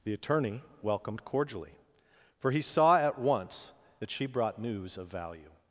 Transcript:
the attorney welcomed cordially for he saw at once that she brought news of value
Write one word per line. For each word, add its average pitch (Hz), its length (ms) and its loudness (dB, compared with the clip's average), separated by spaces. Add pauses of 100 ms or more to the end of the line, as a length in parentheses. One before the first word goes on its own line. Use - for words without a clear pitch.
the 107 100 -4
attorney 127 500 -2 (180)
welcomed 104 440 -4
cordially 123 520 -4 (640)
for 131 80 2
he 147 120 2
saw 160 360 6
at 147 220 2
once 120 520 0 (280)
that 110 100 -8
she - 160 -4
brought 120 340 -2
news 104 380 -6
of 92 100 -12
value 85 440 -10 (200)